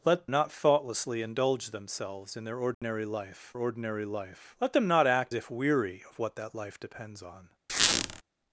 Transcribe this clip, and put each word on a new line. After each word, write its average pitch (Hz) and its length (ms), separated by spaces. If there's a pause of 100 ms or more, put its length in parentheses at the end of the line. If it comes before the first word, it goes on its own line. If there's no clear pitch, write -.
Let 175 260
not 143 200
thoughtlessly 131 720
indulge 123 480
themselves 98 640
in 113 60
their 113 160
ordinary 117 480
life 101 500
ordinary 113 500
life; 101 540
let 262 100
them 247 160
not 165 180
act 127 300
if 113 160
weary 120 600
of - 80
what 113 180
that 110 200
life 101 240
depends 104 420
on. 90 280 (1040)